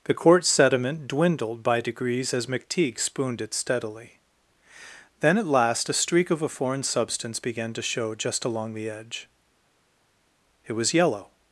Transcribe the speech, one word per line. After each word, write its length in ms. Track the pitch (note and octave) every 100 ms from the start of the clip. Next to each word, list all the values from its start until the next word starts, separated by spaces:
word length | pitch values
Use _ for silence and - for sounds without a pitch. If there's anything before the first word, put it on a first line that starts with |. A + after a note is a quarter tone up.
The 80 | -
quartz 340 | C#3 E3 F3 -
sediment 580 | - C3+ B2+ B2 D#3+ C3
dwindled 540 | C#3 F3 D#3 A2 A#2
by 180 | A#2 A#2+
degrees 540 | A#2+ A2+ B2+ B2 B2+
as 140 | B2+ A#2+
McTeague 520 | B2+ - - D3 A2+
spooned 400 | - - C3 A2+
it 140 | A2
steadily. 600 | - - B2 A2 A2 A#2+ _ _ _ _ _ _ - - - - _
Then 180 | D3+ G3+
at 80 |
last 440 | F3+ C3+ A#2 A#2 -
a 40 |
streak 380 | C#3 - F3 F3
of 100 | D#3+
a 80 | D3+
foreign 320 | - B2+ C3+
substance 580 | C3 C3 A2 - A#2 A2+
began 340 | B2+ A#2 A2+
to 100 | A2+
show 320 | A2 - A2
just 280 | A2 B2 -
along 300 | B2+ A2+ A2
the 160 | A2 A2
edge. 400 | G#2+ A2+ - - _ _ _ _ _ _ _ _ _ _ _ _ _ -
It 60 |
was 200 | A2 A2+
yellow. 400 | D#3+ E3+ G#2 - _ _